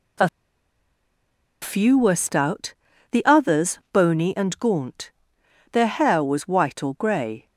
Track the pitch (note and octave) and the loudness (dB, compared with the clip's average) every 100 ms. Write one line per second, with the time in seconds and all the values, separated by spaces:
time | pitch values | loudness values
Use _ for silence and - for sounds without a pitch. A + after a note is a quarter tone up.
0 | _ _ F#3 _ _ _ _ _ _ _ | _ _ -2 _ _ _ _ _ _ _
1 | _ _ _ _ _ _ - F#3+ A3 C4+ | _ _ _ _ _ _ -6 0 2 4
2 | A3+ E3+ - D3+ C#3+ F#3 - _ _ _ | 4 0 -2 0 -2 -4 -12 _ _ _
3 | _ A#3 - D4+ B3+ D3+ F3 - _ G3+ | _ 0 4 4 4 0 -2 -6 _ 2
4 | E3+ D#3+ E3+ F#3+ G3 - A#3+ F3 B2 - | 2 2 -2 -2 -6 -2 -2 -2 -4 -14
5 | - _ _ _ _ _ _ A#3+ A3+ - | -20 _ _ _ _ _ _ -2 0 0
6 | D4 E3+ C#3 C#3+ - F#3 D3 - E3+ D#3+ | 0 2 0 -4 -2 -2 -2 -4 -8 -4
7 | A3 F#3+ A2+ A2 _ | -4 -2 -4 -10 _